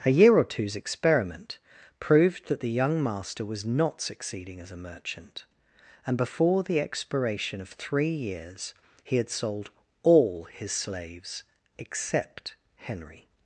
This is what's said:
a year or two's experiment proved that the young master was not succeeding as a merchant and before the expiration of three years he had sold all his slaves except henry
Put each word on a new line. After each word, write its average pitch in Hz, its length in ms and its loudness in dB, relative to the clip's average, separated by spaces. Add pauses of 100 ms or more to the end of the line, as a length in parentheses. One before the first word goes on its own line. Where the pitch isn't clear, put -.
a 135 60 4
year 202 280 8
or 147 60 6
two's 104 320 -4
experiment 101 840 -2 (400)
proved 170 480 4
that 139 120 -2
the 123 100 -4
young 139 340 0
master 104 420 -6
was 104 180 -8
not 135 380 -2
succeeding 92 580 -10
as 90 120 -16
a 90 60 -12
merchant - 680 -14 (640)
and 127 100 0
before 170 460 2
the 175 160 0
expiration 113 840 -4
of 95 80 -14
three 143 400 -4
years 98 640 -8 (300)
he - 140 0
had 117 120 0
sold 104 400 -6 (320)
all 110 440 6
his - 260 -10
slaves 87 720 -8 (340)
except - 800 -6 (220)
henry 82 500 -12 (180)